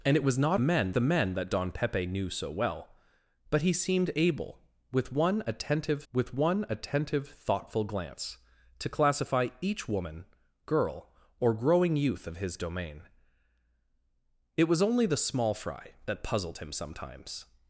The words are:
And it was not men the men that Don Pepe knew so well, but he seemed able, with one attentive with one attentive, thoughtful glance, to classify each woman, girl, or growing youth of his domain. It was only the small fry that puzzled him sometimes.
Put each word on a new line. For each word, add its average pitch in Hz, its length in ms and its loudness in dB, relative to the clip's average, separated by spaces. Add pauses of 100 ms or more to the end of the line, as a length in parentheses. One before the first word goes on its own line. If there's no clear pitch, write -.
And 147 120 6
it 151 60 2
was 131 140 4
not 156 240 2
men 127 340 2
the 92 100 0
men 123 340 2
that 92 160 -2
Don 92 220 0
Pepe 98 340 -2
knew 92 240 -2
so 82 200 -6
well, 82 440 -4 (560)
but 151 120 2
he 175 120 4
seemed 180 420 0
able, 160 460 0 (300)
with 127 200 0
one 175 340 2
attentive 147 680 -2
with 123 200 0
one 170 360 2
attentive, 139 600 -2
thoughtful - 560 -2
glance, 95 560 -6 (400)
to - 100 -4
classify 139 600 2 (120)
each 202 260 -4
woman, 87 380 -4 (400)
girl, 90 480 -2 (260)
or 120 140 4
growing 160 440 4
youth 139 300 0
of 85 100 -8
his 92 200 -4
domain. 85 460 -6 (1500)
It 165 80 6
was 165 160 2
only 233 260 4
the 151 100 2
small 113 380 0
fry - 400 -10 (100)
that 101 180 -4
puzzled 92 360 -2
him 76 140 -10
sometimes. 71 720 -12 (220)